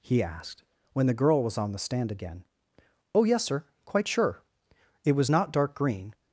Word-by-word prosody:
he 125 -3 +1
asked, 85 -3 -10 0.3
when 130 -1 +2
the 125 - +3
girl 140 +3 +4
was 115 -3 -4
on 105 -2 -2
the 100 - -8
stand 125 +1 -3
again. 90 -3 -11 0.7
"Oh, 215 +3 +6
yes, 230 0 +3
sir; 140 -5 -3 0.2
quite 200 0 0
sure." 230 - 0 0.6
"It 145 - +5
was 140 0 +2
not 160 +2 +3
dark 145 -1 +1
green? 110 -7 -3
130 Hz, 190 wpm, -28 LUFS, 105-150 Hz, 0.7 s, Oh